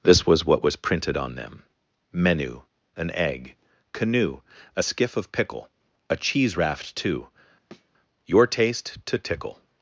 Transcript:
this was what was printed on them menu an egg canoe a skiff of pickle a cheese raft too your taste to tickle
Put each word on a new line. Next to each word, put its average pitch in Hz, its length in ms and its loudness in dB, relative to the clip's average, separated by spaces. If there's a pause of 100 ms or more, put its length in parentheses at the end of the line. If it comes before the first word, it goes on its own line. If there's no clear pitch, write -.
this 87 220 6
was 85 200 4
what 76 180 4
was 73 120 2
printed 78 400 -2
on 64 200 -4
them 58 260 -14 (500)
menu 76 520 0 (340)
an 85 140 -4
egg 67 440 -4 (380)
canoe 110 480 0 (340)
a 92 80 0
skiff - 360 -2
of 104 160 -6
pickle - 340 -4 (420)
a - 60 2
cheese 123 400 0
raft 76 420 -2
too 71 340 -4 (960)
your 113 220 6
taste - 580 -2
to - 140 -2
tickle - 400 -8 (240)